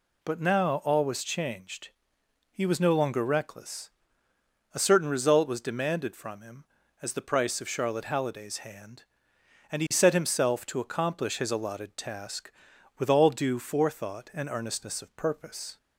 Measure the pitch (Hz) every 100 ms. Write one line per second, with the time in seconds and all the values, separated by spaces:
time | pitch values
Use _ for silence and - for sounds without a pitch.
0 | _ _ - 165 165 196 180 143 143 151
1 | 139 120 - - 151 98 95 - - _
2 | _ _ _ _ _ - 190 170 175 160
3 | 147 127 117 151 - - - - - _
4 | _ _ _ _ _ _ _ 131 - 196
5 | 151 135 131 151 147 117 127 117 139 170
6 | 127 - 113 101 113 127 - _ _ _
7 | - - - 139 123 - 127 - 120 113
8 | - 143 131 107 104 - 113 101 104 123
9 | _ _ _ _ _ _ _ 151 160 -
10 | 175 175 151 - 127 120 - 131 120 -
11 | 165 170 113 - 117 113 107 101 104 -
12 | - 104 101 - - _ - - _ _
13 | 131 139 160 131 139 123 - 147 156 -
14 | 101 104 - 160 143 123 113 - 107 -
15 | - - 160 151 156 - - - _